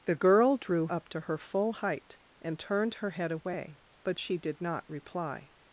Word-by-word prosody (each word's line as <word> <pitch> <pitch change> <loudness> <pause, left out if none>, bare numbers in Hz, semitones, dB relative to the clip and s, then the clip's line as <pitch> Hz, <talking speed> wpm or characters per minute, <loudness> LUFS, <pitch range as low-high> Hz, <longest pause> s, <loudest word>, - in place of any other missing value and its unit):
The 175 - +3
girl 215 - +8
drew 170 -8 +1
up 170 -2 -3
to 160 - -5
her 160 -1 -3
full 200 +7 0
height, 200 -1 -4 0.2
and 160 -1 -5
turned 210 +6 0
her 200 -5 -3
head 170 -2 -1
away; 160 -2 -5 0.2
but 185 -2 -1
she 185 - -1
did 155 -2 -5
not 170 -2 -3
reply. 155 0 -7
175 Hz, 190 wpm, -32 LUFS, 160-195 Hz, 0.2 s, girl